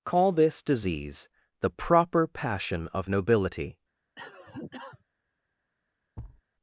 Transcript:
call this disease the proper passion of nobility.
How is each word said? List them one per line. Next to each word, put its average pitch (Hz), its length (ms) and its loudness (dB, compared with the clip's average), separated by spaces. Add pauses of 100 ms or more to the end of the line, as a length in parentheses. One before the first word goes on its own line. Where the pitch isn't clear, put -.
call 185 280 4
this 160 320 2
disease 90 640 -2 (320)
the 95 80 0
proper 170 580 2
passion 95 600 -4
of 95 220 -6
nobility. 98 720 0 (2750)